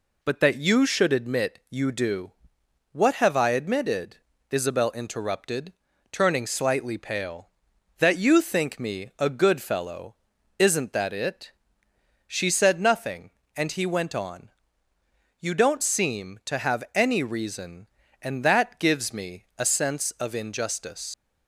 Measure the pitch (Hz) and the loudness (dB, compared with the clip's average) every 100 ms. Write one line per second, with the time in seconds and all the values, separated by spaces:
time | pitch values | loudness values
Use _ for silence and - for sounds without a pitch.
0 | _ _ - 143 147 131 160 233 269 - | _ _ -4 2 2 4 4 4 4 4
1 | 175 131 117 127 101 - _ 127 135 120 | 4 4 0 -2 -2 -4 _ -2 -2 0
2 | 117 98 92 _ _ _ _ _ _ 139 | -2 -2 -8 _ _ _ _ _ _ 2
3 | 226 - 220 139 120 123 156 262 233 101 | 2 4 2 4 2 2 -2 -2 -2 -4
4 | 87 - _ _ _ 139 131 127 117 120 | -6 -18 _ _ _ -2 0 0 0 -2
5 | 117 117 104 98 - 120 160 _ _ _ | -8 -6 -6 -6 -6 -8 -8 _ _ _
6 | _ - 190 143 117 - 131 131 120 110 | _ 0 2 2 -4 -2 0 0 -2 -8
7 | - 104 92 85 _ _ _ _ _ _ | -4 -6 -4 -10 _ _ _ _ _ _
8 | 165 180 226 330 320 180 147 - 117 98 | 2 4 6 4 4 -2 -2 -4 -6 -6
9 | 98 - 143 127 196 160 - 101 87 87 | -10 -4 -4 2 2 2 -2 -4 -4 -12
10 | 90 _ _ _ _ - 196 160 120 - | -16 _ _ _ _ 2 2 2 -2 -2
11 | 98 98 143 - - _ _ _ _ _ | -2 -2 -6 -6 -20 _ _ _ _ _
12 | _ _ _ - 185 - 196 170 220 220 | _ _ _ -2 -2 4 4 4 2 0
13 | - 87 90 _ _ - 151 - 185 175 | -4 -10 -14 _ _ -6 -4 -2 -2 -2
14 | 165 123 95 87 - _ _ _ _ _ | -2 -4 -6 -10 -20 _ _ _ _ _
15 | _ _ _ _ 170 175 247 294 - - | _ _ _ _ -4 4 4 4 -2 0
16 | 170 107 95 98 - 135 143 120 120 190 | 0 -2 -8 -12 -6 -2 0 -2 0 0
17 | 254 226 123 113 107 101 87 85 98 _ | 2 2 -2 -2 -4 -6 -12 -16 -20 _
18 | _ _ 135 131 139 214 233 _ 160 147 | _ _ -8 0 2 4 2 _ 2 2
19 | 117 110 92 90 _ - 123 - 143 143 | -2 -6 -8 -12 _ -4 -2 0 -2 -2
20 | - - 120 117 107 104 113 - 107 110 | -6 -6 -6 -4 -6 -6 -4 -6 -10 -12
21 | - - _ _ | -14 -14 _ _